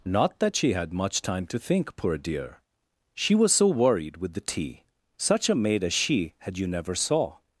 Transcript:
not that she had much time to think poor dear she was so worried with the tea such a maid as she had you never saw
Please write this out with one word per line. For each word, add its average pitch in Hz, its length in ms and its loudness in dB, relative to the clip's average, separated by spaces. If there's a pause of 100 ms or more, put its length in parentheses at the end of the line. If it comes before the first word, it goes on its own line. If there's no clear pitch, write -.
not 104 360 0
that - 160 0
she 127 180 2
had 85 200 -4
much 95 280 -2
time 92 260 -4
to 120 120 -6
think - 360 -2
poor 82 220 -2
dear 73 440 -6 (520)
she - 220 0
was 214 180 4
so 202 140 4
worried 117 500 2
with 85 160 -6
the 98 80 -6
tea - 440 -6 (320)
such - 320 2
a 208 60 4
maid 107 280 2
as 87 100 -2
she 95 460 0
had 90 180 -8
you 95 80 -2
never 87 300 -4
saw 143 420 0 (220)